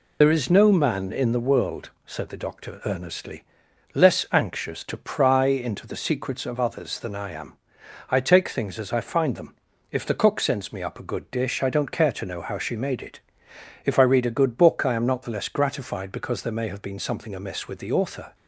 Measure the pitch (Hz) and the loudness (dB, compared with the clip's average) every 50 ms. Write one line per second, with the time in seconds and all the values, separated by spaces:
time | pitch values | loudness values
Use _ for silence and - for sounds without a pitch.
0 | _ _ _ _ 151 151 160 156 127 - 170 196 214 214 202 170 147 123 98 98 | _ _ _ _ 6 6 6 2 2 4 6 8 8 8 6 6 4 2 2 0
1 | 95 92 - 131 131 117 117 120 117 131 139 127 101 87 80 76 - - _ _ | -2 -4 0 0 0 2 2 0 2 4 4 4 2 0 -4 -8 -10 -14 _ _
2 | _ - - - 95 - - 92 98 95 - _ - - 90 101 - 113 95 87 | _ -12 -8 -8 -8 -8 -8 -6 -6 -8 -8 _ -12 -12 -12 -8 -6 -6 -4 -4
3 | 87 87 - - - - 87 - _ _ _ _ _ _ _ _ _ _ _ 135 | -6 -10 -10 -10 -10 -12 -12 -14 _ _ _ _ _ _ _ _ _ _ _ 4
4 | 170 185 180 - - - - 151 117 92 - - - 82 80 - - - - - | 4 4 4 2 -4 0 2 2 2 0 -6 -8 -8 -8 -10 -10 -8 -10 -10 -10
5 | _ - - - 135 131 131 131 131 139 139 131 120 123 104 - - 110 107 - | _ -10 0 2 4 4 6 4 4 2 0 0 -2 -4 -6 -6 -8 -10 -10 -8
6 | - - 156 135 - - 127 - - 127 123 117 123 113 - 101 87 - - - | -2 -4 -4 -2 -2 -6 -6 -6 -6 -6 -2 -2 -2 -2 -2 -6 -10 -10 -10 -8
7 | - 110 101 101 101 95 82 78 76 - - _ _ _ _ _ - - - - | -8 -8 -6 -6 -8 -8 -8 -10 -10 -12 -16 _ _ _ _ _ -20 -20 -20 -20
8 | - - - 135 131 - 180 185 180 - - - 110 98 90 113 104 - - 117 | -4 0 0 0 4 6 6 6 6 2 -4 -4 -4 -4 -6 -8 -6 -4 -4 -4
9 | - - - 170 160 139 110 - 82 - _ _ _ _ _ _ _ _ - 139 | -4 -2 -2 0 0 0 -2 -4 -8 -14 _ _ _ _ _ _ _ _ -6 -6
10 | - - 131 - - 214 208 - - - 123 104 - - - 98 90 87 - - | -2 -2 0 4 4 4 4 2 -2 -2 -2 -2 -4 -8 -8 -6 -6 -6 -8 -8
11 | 92 92 104 90 87 _ - 123 127 120 - - 135 131 123 147 147 - - - | -8 -6 -6 -6 -6 _ -4 -2 -2 -2 -2 -2 -2 0 0 0 -2 -2 0 2
12 | 165 139 120 - 110 90 90 85 - - 107 95 - - 120 107 123 143 131 120 | 2 2 2 -2 -8 -6 -6 -8 -6 -6 -6 -6 -6 -6 -4 -4 -4 -4 -4 -6
13 | - - - - _ _ _ _ _ _ - - - - - - _ - 127 - | -6 -14 -16 -20 _ _ _ _ _ _ -20 -20 -20 -20 -20 -4 _ 2 6 6
14 | 131 123 135 127 117 123 113 139 135 127 113 - 175 165 - - 127 131 120 113 | 6 6 6 4 2 2 2 2 2 0 4 6 6 6 6 4 0 0 0 2
15 | 117 123 127 123 - 123 113 101 - - _ - 143 139 - - 120 - - 92 | 0 0 0 -2 -4 -6 -6 -6 -6 -6 _ 0 0 0 -2 -8 -8 -6 -6 -6
16 | 98 95 - 113 - - 123 98 - 120 107 113 113 101 92 101 - 98 98 98 | -6 -6 -8 -8 -4 -4 -6 -4 -4 -4 -4 -2 -4 -4 -6 -8 -8 -8 -8 -6
17 | - - 120 104 - 113 98 92 101 98 90 - - - 98 - 98 101 131 170 | -4 -4 -6 -6 -6 -10 -8 -8 -8 -8 -8 -8 -8 -8 -10 -10 -6 -2 -2 -2
18 | 190 - - - 80 - _ _ _ | -2 -2 -6 -14 -14 -14 _ _ _